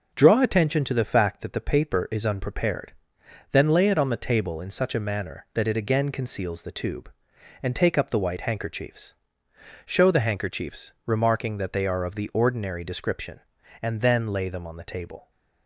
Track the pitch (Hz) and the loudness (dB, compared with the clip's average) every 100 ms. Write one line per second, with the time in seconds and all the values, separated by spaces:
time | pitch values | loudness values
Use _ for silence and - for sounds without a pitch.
0 | _ - 147 233 269 185 156 160 135 117 | _ 6 8 8 4 4 2 0 0 0
1 | 107 120 101 - 101 110 - 147 156 92 | 2 4 2 -2 -8 -4 2 2 2 -2
2 | - 107 110 98 98 - 113 - - - | 0 -2 -2 -2 -4 -2 -2 -4 -10 -20
3 | _ _ _ - _ 135 151 165 202 175 | _ _ _ -20 _ 4 6 4 4 2
4 | 135 117 - 117 90 82 92 - 131 117 | 2 -2 0 0 0 -6 -8 -4 -2 -2
5 | 104 104 90 - _ - 110 110 104 131 | -2 -4 -6 -12 _ -2 0 -2 0 0
6 | 143 - 127 - 87 85 - - 107 65 | 0 -4 -6 -4 -4 -6 -8 -6 -4 -6
7 | - _ _ _ - - 127 123 175 151 | -10 _ _ _ -20 -6 -6 2 2 2
8 | 131 110 92 90 - 107 80 - - - | 0 0 -2 -4 -6 -4 -6 -8 -12 -14
9 | - _ _ _ _ _ - - - - | -20 _ _ _ _ _ -20 -20 -4 4
10 | 185 165 113 101 92 - 76 - - _ | 4 4 0 -2 -4 -4 -8 -10 -16 _
11 | - 110 113 113 110 104 95 98 95 92 | -2 2 2 2 -2 -4 -4 -2 0 0
12 | 90 107 104 107 123 123 101 87 85 90 | -2 -4 -4 2 0 0 -6 -6 -8 -4
13 | - - - - _ _ _ - 113 110 | -4 -4 -8 -14 _ _ _ -8 -6 0
14 | 123 120 113 98 95 90 85 82 - 92 | 2 2 0 -2 -4 -6 -10 -12 -10 -8
15 | 87 - _ _ _ _ | -10 -14 _ _ _ _